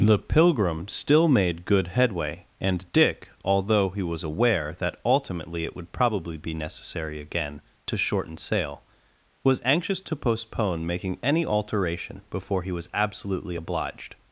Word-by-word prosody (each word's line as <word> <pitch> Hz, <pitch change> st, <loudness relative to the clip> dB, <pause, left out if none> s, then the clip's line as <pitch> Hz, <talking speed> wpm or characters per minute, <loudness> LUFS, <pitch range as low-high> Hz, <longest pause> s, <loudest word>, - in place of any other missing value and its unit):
The 105 Hz, 0 st, +7 dB
"Pilgrim" 105 Hz, -, +3 dB
still 155 Hz, +9 st, +5 dB
made 90 Hz, -, +3 dB
good 95 Hz, -4 st, +3 dB
headway, 115 Hz, -4 st, 0 dB
and 95 Hz, -2 st, -2 dB
Dick, -, -, +4 dB
although 100 Hz, 0 st, +3 dB
he 100 Hz, +2 st, -5 dB
was 85 Hz, -2 st, -3 dB
aware 80 Hz, -2 st, +1 dB
that 90 Hz, -1 st, -2 dB
ultimately 85 Hz, -, 0 dB
it -, -, -8 dB
would 85 Hz, -1 st, -11 dB
probably 100 Hz, -10 st, 0 dB
be 80 Hz, +1 st, -6 dB
necessary 75 Hz, 0 st, -4 dB
again 75 Hz, -1 st, -4 dB, 0.3 s
to -, -, -2 dB
shorten 80 Hz, 0 st, 0 dB
sail, 70 Hz, -, -2 dB, 0.6 s
was 135 Hz, -1 st, +4 dB
anxious 170 Hz, +10 st, +2 dB
to 160 Hz, -4 st, -5 dB
postpone 110 Hz, -, -1 dB
making 90 Hz, +2 st, -3 dB
any 150 Hz, +6 st, +3 dB
alteration 105 Hz, -, -2 dB
before 95 Hz, -2 st, -2 dB
he 95 Hz, +1 st, -5 dB
was 85 Hz, -1 st, -4 dB
absolutely 100 Hz, -4 st, -2 dB
obliged. 80 Hz, -1 st, -5 dB
95 Hz, 145 wpm, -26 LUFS, 85-115 Hz, 0.6 s, The